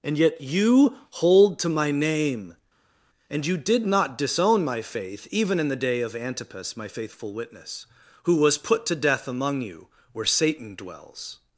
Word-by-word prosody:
And 150 +1 -3
yet 160 0 +2
you 225 - +4 0.2
hold 190 +3 +5
to 170 - -1
my 150 -2 0
Name, 145 - -2 0.7
and 145 0 -5
you 180 +3 0
did 225 - 0
not 195 0 +1
disown 180 +8 +2
my 120 -6 -4
Faith 100 -2 -10
even 195 -5 0
in 150 - -1
the 135 - -3
day 125 -2 -1
of 115 0 -5
Antipas, 120 -6 -8
my 110 -2 -10
faithful 110 -1 -11
witness, 115 +2 -11 0.4
who 175 -1 +2
was 150 -1 +4
put 230 +9 -1
to 170 - +1
death 145 -4 0
among 135 +2 -3
you 90 -9 -12 0.2
where 110 - -7
Satan 150 - +1
dwells. - - -14
150 Hz, 170 wpm, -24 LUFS, 120-175 Hz, 0.7 s, hold